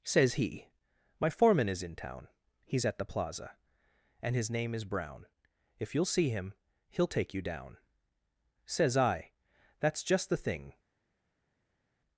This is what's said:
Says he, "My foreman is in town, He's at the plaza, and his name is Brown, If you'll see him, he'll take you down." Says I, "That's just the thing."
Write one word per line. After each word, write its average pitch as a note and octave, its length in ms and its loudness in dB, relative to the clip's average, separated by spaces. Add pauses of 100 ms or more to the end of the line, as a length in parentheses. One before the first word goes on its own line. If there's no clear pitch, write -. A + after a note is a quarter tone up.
Says C3+ 300 4
he, - 360 -4 (500)
"My D#3+ 100 2
foreman F3+ 400 6
is F#2 140 -4
in E2+ 120 -10
town, B1+ 340 -12 (360)
He's B2 200 -2
at G#2+ 120 -2
the G2 80 -4
plaza, - 500 -6 (680)
and A#2+ 140 -2
his A2+ 140 -2
name A#2 240 -2
is A2+ 100 -4
Brown, F2+ 420 -6 (540)
If - 160 -6
you'll E3+ 100 4
see D#3+ 240 0
him, G2+ 240 -4 (360)
he'll F3 180 0
take - 260 -2
you F#2+ 80 -2
down." C#2 360 -8 (880)
Says C3 300 2
I, A2 360 2 (480)
"That's - 240 0
just - 260 0
the F3 80 2
thing." D2 360 -6 (1400)